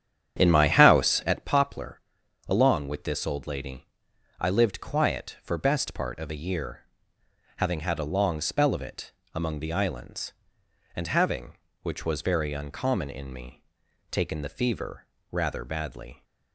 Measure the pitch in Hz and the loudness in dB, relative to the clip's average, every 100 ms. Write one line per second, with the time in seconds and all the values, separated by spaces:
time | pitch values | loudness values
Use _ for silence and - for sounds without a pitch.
0 | _ _ _ - 87 78 73 - 147 76 | _ _ _ 4 6 8 6 8 8 8
1 | - - - - - 143 139 - 62 - | 4 0 0 -2 0 0 0 -4 -10 -14
2 | _ _ _ _ - 101 131 85 71 73 | _ _ _ _ -2 4 4 2 -2 -4
3 | - 73 80 71 69 71 67 65 _ _ | -4 -4 -2 -4 -4 -6 -6 -10 _ _
4 | _ _ _ - 90 101 117 - - 147 | _ _ _ -4 0 4 2 2 -6 0
5 | 131 64 - - - 82 135 151 - - | 0 0 -8 -18 -4 0 2 0 -4 -4
6 | 64 60 76 76 85 90 64 58 _ _ | -6 -6 -6 -6 -2 -2 -4 -10 _ _
7 | _ _ _ _ _ - 90 82 85 82 | _ _ _ _ _ -4 -2 0 -2 -2
8 | 73 92 98 78 - - 147 87 64 - | 0 2 2 0 -2 2 2 2 -6 -10
9 | - _ _ 82 82 76 78 85 98 64 | -16 _ _ -4 -2 -2 -4 0 -2 -2
10 | - - - _ _ _ _ _ _ - | -10 -12 -12 _ _ _ _ _ _ -8
11 | 85 165 175 67 60 - _ _ 87 80 | -2 0 0 -2 -6 -18 _ _ -6 -4
12 | 82 76 95 87 76 73 73 - 135 117 | -2 -2 0 0 0 -4 -8 -4 -2 0
13 | 69 64 67 64 62 - _ _ _ _ | -2 -6 -8 -10 -12 -16 _ _ _ _
14 | _ - 87 80 71 - 123 98 52 - | _ -2 -2 -2 -6 -2 -2 0 -6 -10
15 | _ _ _ 90 80 64 60 78 76 58 | _ _ _ -2 -2 -2 -6 -6 -6 -8
16 | 58 - _ _ _ | -14 -16 _ _ _